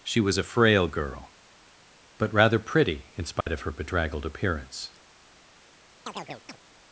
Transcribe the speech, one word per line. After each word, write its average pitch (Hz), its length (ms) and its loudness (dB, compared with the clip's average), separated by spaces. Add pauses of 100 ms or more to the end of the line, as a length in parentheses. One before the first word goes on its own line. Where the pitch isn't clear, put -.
She - 160 0
was 98 200 2
a 92 40 -2
frail 107 440 6
girl 73 400 -6 (880)
but 107 160 -2
rather 110 260 6
pretty 87 560 0
in 87 100 -6
spite - 260 -4
of 80 100 -4
her 82 100 -6
bedraggled 78 560 -4
appearance. 76 640 -6 (2000)